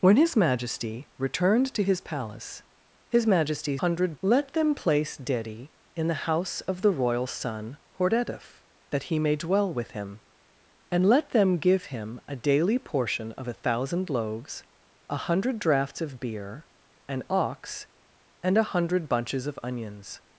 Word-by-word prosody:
When 190 +4 +8
his 330 +2 +5
majesty 125 - +1
returned 190 - +3
to 205 - +2
his 190 -2 +2
palace, 130 -9 -7 0.4
his 235 -1 +3
majesty 155 -7 +2
hundred, 175 -1 0
"Let 265 +8 +3
them 310 -2 +3
place 155 - +1
Dedi 125 -1 -5 0.3
in 160 0 -1
the 165 -1 -2
house 165 +3 0
of 185 0 -3
the 210 - +6
royal 125 -5 0
son 115 +1 -6 0.2
Hordedef, 225 +7 -1 0.3
that 140 -2 -1
he 160 -3 -1
may 150 -1 +2
dwell 185 +5 +1
with 120 -6 -5
him, 100 0 -8 0.7
and 180 +2 +4
let 280 +7 +5
them 195 -6 +5
give 180 +3 +3
him 115 -3 -8
a 140 - -6
daily 150 - +3
portion 120 - -2
of 130 -2 -8
a 120 - -5
thousand 135 +10 -1
loaves, 110 -4 -4 0.4
a - - -3
hundred 225 +7 +1
draughts 145 -5 +1
of 140 -6 -6
beer, 110 +3 -7 0.4
an 130 -3 -4
ox, - - -2 0.6
and 185 +3 +4
a 220 - +3
hundred 175 -2 0
bunches 125 +2 -1
of 145 -2 -5
onions." 110 -5 -8
150 Hz, 155 wpm, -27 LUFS, 125-185 Hz, 0.7 s, When